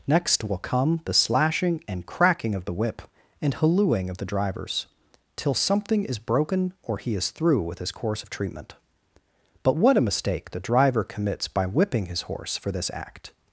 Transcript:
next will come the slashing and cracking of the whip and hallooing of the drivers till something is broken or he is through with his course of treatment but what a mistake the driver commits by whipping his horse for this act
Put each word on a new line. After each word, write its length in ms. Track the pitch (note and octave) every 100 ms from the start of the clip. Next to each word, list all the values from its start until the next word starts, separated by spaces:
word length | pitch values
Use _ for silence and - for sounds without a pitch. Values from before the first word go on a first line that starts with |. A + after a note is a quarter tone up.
| -
next 360 | D#3+ - -
will 140 | G2+ F#2
come 440 | - B2+ C#3 E3
the 80 | -
slashing 720 | - - C3 D#3 - F3+ E3 -
and 180 | F#2
cracking 500 | - - F3+ F3 A2+
of 100 | G2
the 80 | F2+
whip 280 | F2+ A2+ - - _ _ _
and 120 | D3
hallooing 560 | - D#3+ F3+ G3+ G#2 F#2
of 80 | F#2
the 80 |
drivers 640 | G2 G2+ G2+ F#2 F2 - - _ _ _ _
till 180 | - D3
something 520 | C3 - G#3 - G#3+
is 140 | - A#2
broken 540 | - A#2+ D3+ F#3 F#3 -
or 140 | - G#2
he 180 | B2
is 160 | G2+ -
through 300 | - E3 B2+
with 180 | E2+ E2+
his 120 | F2
course 320 | - A2+ G#2+
of 80 | -
treatment 460 | - G2 D#2+ - - _ _ _ _ _ _ _ _
but 140 | C3+ C#3
what 200 | A3+ C4
a 40 |
mistake 500 | A2+ - G#2 E2 -
the 80 | F#2
driver 440 | F#2 A#2+ C#3 B2
commits 440 | G2 - G#2 - -
by 200 | G2 F#2
whipping 400 | A#2 G3 A#2 F2+
his 160 | F2+
horse 340 | - - - -
for 140 | G2+
this 200 | F#2 -
act 380 | - - - - _ _